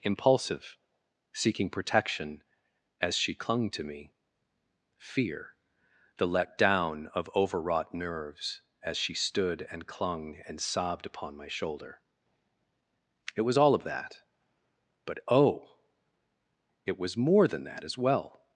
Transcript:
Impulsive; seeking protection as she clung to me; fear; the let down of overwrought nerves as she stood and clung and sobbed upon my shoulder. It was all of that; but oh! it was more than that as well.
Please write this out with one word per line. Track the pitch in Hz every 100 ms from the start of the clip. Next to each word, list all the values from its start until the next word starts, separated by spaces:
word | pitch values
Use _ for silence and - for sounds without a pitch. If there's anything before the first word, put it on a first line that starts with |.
Impulsive; | 104 98 135 131 - 71 - - _ _ _ _ _
seeking | - 117 - 95
protection | - - 110 - - 76 76 _ _ _ _ _ _
as | 87
she | - -
clung | 82 - 117 110
to | -
me; | 73 73 76 _ _ _ _ _ _ _ _ _
fear; | - - 107 76 - _ _ _ _ _ _ -
the | 90
let | 90 90 -
down | 101 98 82 76 76
of | 90 85
overwrought | 101 95 90 82 82 -
nerves | 87 87 82 73 - - - _ _
as | 85 78
she | -
stood | 85 - 104 92 80 76
and | 85 -
clung | - 92 85 78 78 -
and | 78
sobbed | - 98 90 85
upon | - - 78
my | 73 73
shoulder. | - 85 73 69 - _ _ _ _ _ _ _ _ _ _ _ _ -
It | -
was | 113 123
all | 147
of | 123
that; | - 65 - - _ _ _ _ _ _ _ _
but | - 78 -
oh! | 127 139 87 - _ _ _ _ _ _ _ _ _ _ _
it | - 92
was | 90
more | 113 139 202 180
than | 71
that | 69 -
as | 78 -
well. | 127 127 - - _